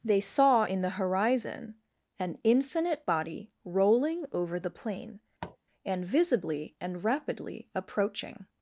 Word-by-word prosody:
They 210 Hz, -3 st, +3 dB
saw 235 Hz, +3 st, +6 dB
in 190 Hz, -2 st, -1 dB
the 185 Hz, 0 st, -2 dB
horizon 220 Hz, +4 st, 0 dB, 0.4 s
an 180 Hz, -3 st, -4 dB
infinite 295 Hz, +6 st, +2 dB
body 165 Hz, -, -2 dB
rolling 235 Hz, -, +3 dB
over 175 Hz, 0 st, -2 dB
the 180 Hz, -, -4 dB
plain, 215 Hz, +1 st, -8 dB, 0.7 s
and 185 Hz, -2 st, -2 dB
visibly 180 Hz, -, +1 dB
and 180 Hz, -1 st, -6 dB
rapidly 260 Hz, +7 st, -3 dB
approaching. 200 Hz, 0 st, -3 dB
205 Hz, 120 wpm, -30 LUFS, 185-250 Hz, 0.7 s, saw